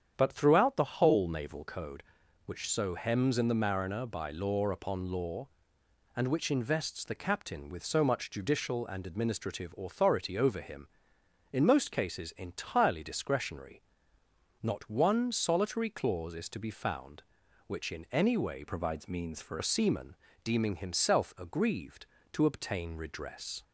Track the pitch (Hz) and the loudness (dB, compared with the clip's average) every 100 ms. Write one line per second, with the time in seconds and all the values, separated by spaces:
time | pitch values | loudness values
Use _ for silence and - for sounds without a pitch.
0 | _ - 135 - 147 165 262 - 143 - | _ 2 2 6 8 8 6 2 -2 6
1 | 160 123 87 80 73 73 - - 76 71 | 6 8 4 -2 -4 -8 -8 -6 -6 -10
2 | - _ _ _ - 95 - - 101 85 | -16 _ _ _ -10 -8 -2 0 0 -2
3 | 113 120 131 120 117 113 107 95 95 104 | 0 2 4 4 2 2 2 2 0 -4
4 | 127 90 78 78 101 101 101 95 - 92 | -4 -6 -6 -2 0 2 2 0 -2 -2
5 | 92 92 85 85 - _ _ _ _ _ | -2 -2 -4 -6 -10 _ _ _ _ _
6 | _ - 127 160 - 135 117 160 - - | _ -4 0 0 0 0 0 -2 -2 -10
7 | - 113 - 202 - 78 73 85 - 156 | -10 -6 -2 -2 -4 -10 -8 -8 0 2
8 | 143 117 - 107 98 147 - 123 110 95 | 4 2 -2 -4 -2 -2 0 -4 -4 -6
9 | 90 87 117 104 98 - 87 - 92 - | -4 -2 0 0 -6 -6 -10 -8 -10 2
10 | 190 110 - 92 131 95 - 71 73 _ | 2 2 -2 0 2 0 -10 -14 -16 _
11 | _ _ _ _ _ 131 170 277 - - | _ _ _ _ _ 2 6 6 4 -2
12 | 95 - 82 - 92 - - 240 202 82 | -2 -4 -10 -10 -10 -10 -2 4 4 2
13 | 76 - - 135 - 80 65 - _ _ | -6 -6 -2 -2 -2 -10 -14 -18 _ _
14 | _ _ _ _ _ _ 110 101 - 110 | _ _ _ _ _ _ -4 -4 -4 2
15 | 175 226 247 226 - 170 208 226 226 - | 4 4 0 -2 0 2 0 -2 -4 0
16 | 123 90 82 82 - 110 107 - 110 71 | 0 0 -4 -8 -8 -6 -8 -4 -4 -4
17 | 67 73 _ _ _ _ _ 95 - 82 | -10 -20 _ _ _ _ _ -6 -6 -8
18 | 82 135 214 233 95 67 76 90 85 78 | -2 2 2 2 -2 -4 -6 -2 -2 -2
19 | - 87 85 78 - 80 - - 208 90 | -4 -4 -4 -8 -8 -4 -2 2 2 2
20 | 65 - - _ 113 117 110 95 92 85 | -4 -18 -20 _ -2 0 0 -2 -4 -2
21 | - 175 - - 87 156 226 135 64 - | 4 2 2 -8 -6 0 0 0 -6 -16
22 | - _ _ - 151 - - 95 85 80 | -20 _ _ 2 2 2 -4 -4 -4 -6
23 | 78 - 69 - - - _ | -8 -6 -8 -8 -10 -12 _